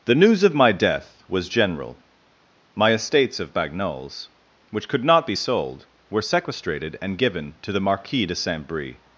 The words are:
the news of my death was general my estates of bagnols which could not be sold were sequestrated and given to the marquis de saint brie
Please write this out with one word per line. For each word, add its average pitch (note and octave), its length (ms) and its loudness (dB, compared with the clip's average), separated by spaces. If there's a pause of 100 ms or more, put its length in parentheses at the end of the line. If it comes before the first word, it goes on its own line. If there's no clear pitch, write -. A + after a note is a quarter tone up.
the A#2+ 100 4
news F#3+ 260 6
of F#3 140 4
my B2+ 160 6
death F2 560 0
was F2+ 200 -2
general D#2+ 520 -2 (720)
my G#2+ 180 4
estates A2+ 480 0
of D#2+ 140 -8
bagnols D#2 760 -6 (420)
which G#2+ 160 -6
could C3 180 -2
not E3 220 4
be G#2 80 -2
sold D2+ 540 -4 (220)
were G#2 140 -2
sequestrated D#2+ 800 -4
and F#2+ 160 -6
given E2+ 440 -2
to G#2 100 -8
the G2 80 0
marquis G2 440 -2
de E2+ 120 -4
saint D#2+ 320 -6
brie C#2+ 300 -8 (180)